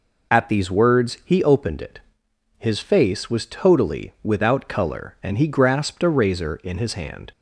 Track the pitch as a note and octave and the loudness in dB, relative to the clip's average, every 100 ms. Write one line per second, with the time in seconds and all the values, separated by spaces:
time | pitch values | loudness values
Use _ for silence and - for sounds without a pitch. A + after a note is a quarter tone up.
0 | _ _ _ A#2 - G#2 F2+ F#2+ A#2+ B2 | _ _ _ 0 2 -2 0 2 4 4
1 | A#2+ - _ F3+ D3 C#3 - D#2 - - | 0 -6 _ 0 4 2 0 -8 -12 -16
2 | _ _ _ _ _ _ A#2 G#2+ - G3+ | _ _ _ _ _ _ -4 -4 0 2
3 | G#2+ G2+ - A#2 - - F#3+ D#3+ F2+ C#2+ | 2 0 -4 -6 -6 0 4 4 2 -4
4 | - _ G#2+ G2+ G#2+ C3 - - E2+ A#1+ | -10 _ -4 0 0 0 -4 -4 -4 -6
5 | - _ F#2+ G#2 D#3 C#3 B2+ C3+ - - | -14 _ -6 -2 0 2 2 2 -4 -2
6 | F3 C#3+ G2+ F2+ D#2 D#2+ F#2 F2+ A2+ G2 | 0 2 0 0 -6 -8 -8 -6 -6 -6
7 | D2 G1+ - _ | -10 -12 -18 _